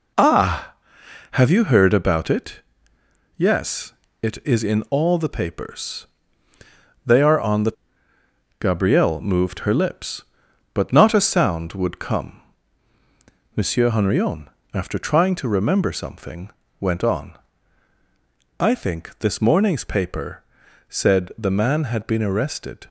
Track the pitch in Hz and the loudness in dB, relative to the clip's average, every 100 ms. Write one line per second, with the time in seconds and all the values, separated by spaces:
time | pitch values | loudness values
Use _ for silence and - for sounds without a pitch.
0 | _ - 277 247 92 82 - _ _ _ | _ 2 4 4 2 -2 -10 _ _ _
1 | - - - - 127 196 185 117 95 101 | -20 -20 -6 2 4 4 4 6 6 4
2 | 92 82 - 196 - - _ _ _ _ | 2 0 0 -4 -4 -20 _ _ _ _
3 | _ _ _ - 185 113 - - - _ | _ _ _ -2 0 0 -4 -10 -12 _
4 | _ _ 110 - 151 117 107 110 - 139 | _ _ -8 -6 -2 0 2 0 0 0
5 | 170 175 160 - 85 - - - - - | 2 0 -2 -4 -6 -6 -12 -10 -12 -14
6 | - _ _ _ _ _ - _ _ _ | -18 _ _ _ _ _ -20 _ _ _
7 | 120 123 147 156 107 104 107 - _ _ | 2 4 6 2 2 0 0 -4 _ _
8 | _ _ _ _ _ _ 98 90 98 151 | _ _ _ _ _ _ -2 2 2 4
9 | 117 78 101 90 90 - 104 123 180 - | 2 -2 0 0 0 -2 -2 0 -2 -6
10 | - - _ _ _ _ _ - 95 135 | -14 -14 _ _ _ _ _ -4 2 4
11 | 214 208 - 185 127 82 82 98 92 - | 6 4 0 0 0 -2 -8 -4 -4 -4
12 | - 104 82 90 _ _ _ _ _ _ | -4 -4 -4 -16 _ _ _ _ _ _
13 | _ _ _ _ _ - 98 - 120 110 | _ _ _ _ _ -6 -2 0 2 2
14 | 98 131 214 82 73 _ _ 98 - 95 | 0 0 -2 -6 -14 _ _ -8 -6 -6
15 | - 156 185 180 131 101 110 196 110 - | 0 2 2 -2 -2 0 0 0 -2 -4
16 | 67 - - 85 92 _ _ _ 95 87 | -10 -12 -14 -14 -16 _ _ _ -2 0
17 | 117 82 71 - _ _ _ _ _ _ | 0 -2 -6 -20 _ _ _ _ _ _
18 | _ _ _ _ _ _ 180 254 98 82 | _ _ _ _ _ _ -2 0 -4 -6
19 | - - 104 - 110 170 214 156 - 101 | -10 -4 -4 0 2 2 2 -2 -4 -4
20 | 90 - 71 82 _ _ _ _ _ - | -4 -6 -10 -12 _ _ _ _ _ -2
21 | 107 95 90 - 101 98 117 156 131 113 | 2 2 0 -6 -2 0 0 -2 -2 -6
22 | - 110 107 95 139 - - - - | -2 -2 0 -2 -4 -6 -12 -16 -20